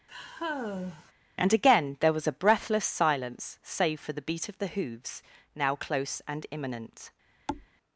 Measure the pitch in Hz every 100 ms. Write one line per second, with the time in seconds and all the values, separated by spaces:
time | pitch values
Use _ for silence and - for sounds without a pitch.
0 | _ - - - 330 285 220 190 180 156
1 | - _ _ - 190 214 269 214 143 139
2 | 160 156 156 127 202 220 - 214 - -
3 | 156 143 127 123 - - - - 170 156
4 | - 143 139 165 - - 190 196 139 113
5 | - - _ - _ 147 139 139 - 143
6 | 139 - - 147 151 156 135 120 110 -
7 | - _ _ _ - - _ _ _